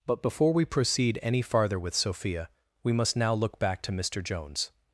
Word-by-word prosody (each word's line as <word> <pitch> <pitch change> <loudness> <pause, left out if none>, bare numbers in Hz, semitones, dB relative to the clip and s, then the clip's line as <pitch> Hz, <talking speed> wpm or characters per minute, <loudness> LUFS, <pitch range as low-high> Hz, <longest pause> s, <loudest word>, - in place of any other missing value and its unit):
But 120 - -1
before 155 +6 +3
we 165 0 +3
proceed 125 -5 +2
any 120 +2 +1
farther 105 -4 +1
with 90 -1 -7
Sophia, 90 -4 -1 0.3
we 120 - +1
must 115 -1 +2
now 115 -2 +2
look 110 0 -2
back 95 0 -1
to - - -4
Mister 95 +1 -3
Jones. 80 -6 -4
110 Hz, 195 wpm, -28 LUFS, 95-120 Hz, 0.3 s, before